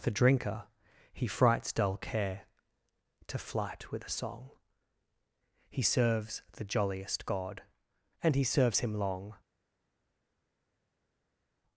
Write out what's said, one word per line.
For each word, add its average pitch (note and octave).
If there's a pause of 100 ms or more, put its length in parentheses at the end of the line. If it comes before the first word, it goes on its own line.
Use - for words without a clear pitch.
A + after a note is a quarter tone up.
The B2
drinker A#2+ (480)
he B2
frights A#2
dull G2
care G2+ (800)
To -
flight -
with A2+
a -
song, A#2 (1200)
He B2+
serves A2+ (120)
the -
jolliest G2
god, G2 (640)
And D#3+
he C#3
serves B2+
him A2
long G2+ (2500)